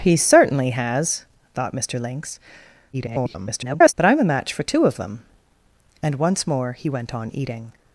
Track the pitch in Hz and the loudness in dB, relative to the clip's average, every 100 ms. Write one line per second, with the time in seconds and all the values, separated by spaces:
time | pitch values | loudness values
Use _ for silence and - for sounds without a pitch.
0 | 185 170 - 320 - 139 127 123 120 127 | 6 4 6 6 6 2 0 -2 -2 0
1 | 165 - - _ _ - 123 - - 127 | -2 -6 -10 _ _ -6 -4 -4 -6 -6
2 | 120 131 - - - - - _ _ 131 | -6 -8 -10 -16 -20 -20 -20 _ _ -8
3 | 120 123 123 - 98 107 123 165 - - | -4 -4 -4 -4 -8 -8 -6 4 4 6
4 | 175 294 196 135 - - - 302 247 - | 2 4 2 2 -2 -6 -2 2 2 0
5 | 92 113 _ _ _ _ _ _ _ _ | -8 -10 _ _ _ _ _ _ _ _
6 | 156 135 165 190 - 135 123 123 156 135 | -4 0 0 0 -2 -2 -2 -4 -4 -4
7 | 117 120 110 - 131 117 117 _ _ | -6 -8 -6 -6 -6 -8 -12 _ _